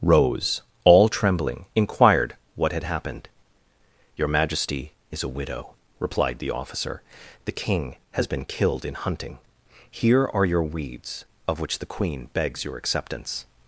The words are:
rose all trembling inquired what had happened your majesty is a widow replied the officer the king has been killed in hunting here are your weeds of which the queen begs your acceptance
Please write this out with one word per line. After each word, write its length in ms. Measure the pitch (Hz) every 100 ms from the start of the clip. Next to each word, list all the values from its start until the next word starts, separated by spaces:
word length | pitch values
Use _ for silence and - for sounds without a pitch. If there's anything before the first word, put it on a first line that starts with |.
rose 600 | 85 82 65 58 - - _ _
all 260 | 90 90 110
trembling 580 | - 101 90 69 65 -
inquired 600 | - 104 - 117 82 58 - _
what 160 | - 78
had 140 | 85
happened 440 | 78 82 80 60 - _ _ _ _ _ _ _ _
your 140 | - 76
majesty 640 | 76 78 78 - 71 67 _ _
is 140 | 76
a 40 | 67
widow 460 | 65 71 62 - _ _ _
replied 400 | - - 69 65
the 120 | 69
officer 520 | 58 - - - - _ - - -
the 60 | -
king 460 | - - 92 65 - _
has 140 | - -
been 180 | 69
killed 400 | 65 - 95 67
in 100 | 73
hunting 440 | 73 - 90 - - _ _ _ - -
here 380 | - 117 127 135
are 120 | 101
your 180 | 95 85
weeds 600 | 80 80 69 62 - - - _ -
of 100 | 85
which 200 | 80 -
the 80 | -
queen 420 | - 95 71 60
begs 300 | - 76 64
your 140 | 73 62
acceptance 680 | - 76 - 64 - - - _